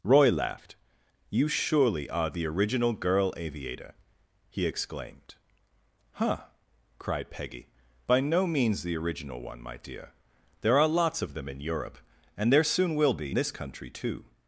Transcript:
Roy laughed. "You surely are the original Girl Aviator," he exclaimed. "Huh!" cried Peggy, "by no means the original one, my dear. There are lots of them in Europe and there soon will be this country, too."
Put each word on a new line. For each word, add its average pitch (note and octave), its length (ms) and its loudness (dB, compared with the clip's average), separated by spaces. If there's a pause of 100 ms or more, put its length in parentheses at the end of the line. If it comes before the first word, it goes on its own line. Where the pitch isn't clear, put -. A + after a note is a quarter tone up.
Roy C3+ 280 8
laughed. A#1+ 440 -4 (540)
"You B2+ 180 2
surely B2 600 2
are D#2+ 200 0
the D#2+ 180 -2
original A2 460 2
Girl F#2 440 2
Aviator," C#2+ 560 -8 (560)
he F#2 160 -2
exclaimed. C#2 680 -6 (800)
"Huh!" - 320 -2 (520)
cried D2 320 -4
Peggy, B1 400 -10 (380)
"by B2+ 120 6
no E3 280 0
means A#2 360 2
the E2+ 140 -2
original D#2 440 -4
one, A#1 200 -10
my A#1+ 160 -10
dear. - 360 -14 (480)
There A#2+ 180 4
are D#3 80 4
lots E3 340 0
of D#2 120 -6
them C#2 140 -8
in C#2 140 -8
Europe D2 360 -4 (400)
and A2 140 2
there D3 120 6
soon E3+ 320 0
will D3 180 2
be C#2+ 220 -4
this C#3 160 0
country, C2+ 380 -10
too." - 380 -6 (220)